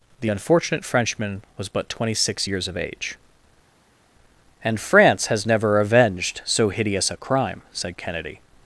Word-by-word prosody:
The 110 - -1
unfortunate 160 - +1
Frenchman 105 -5 -2
was 100 -1 -8
but - - -5
twenty 115 -2 -4
six 110 -2 +1
years 95 -1 -3
of 90 - -11
age." - - -6 1.4
"And 110 -2 -2
France 105 - +6
has 110 -4 -1
never 110 -2 +3
avenged 105 -4 +3
so 115 - +2
hideous 100 -2 0
a - - -8
crime?" 135 -3 -2
said - - -6
Kennedy. - - -9
110 Hz, 145 wpm, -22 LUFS, 100-115 Hz, 1.4 s, France